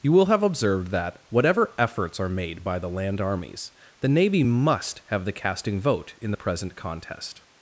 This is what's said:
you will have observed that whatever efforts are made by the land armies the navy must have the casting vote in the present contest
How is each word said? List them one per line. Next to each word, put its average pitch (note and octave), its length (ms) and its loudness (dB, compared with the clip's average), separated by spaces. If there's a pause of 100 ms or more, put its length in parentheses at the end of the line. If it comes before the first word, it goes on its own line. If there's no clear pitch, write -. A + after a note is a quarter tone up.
you C#3 100 2
will F#3 140 8
have G3+ 160 4
observed G#2+ 460 2
that F2 420 -4
whatever D#3+ 480 2
efforts G#2 420 -2
are F#2 100 -2
made F2+ 340 -6
by F2+ 160 -2
the F2 100 -6
land G2 320 -4
armies F#2 500 -4 (280)
the C3+ 100 0
navy F3+ 340 4
must B2 640 2
have F#2+ 180 -4
the G2+ 60 -2
casting G2+ 460 -4
vote G#2 440 -2
in G#2+ 100 -4
the G#2 60 -2
present F2+ 400 -6
contest - 680 -12 (200)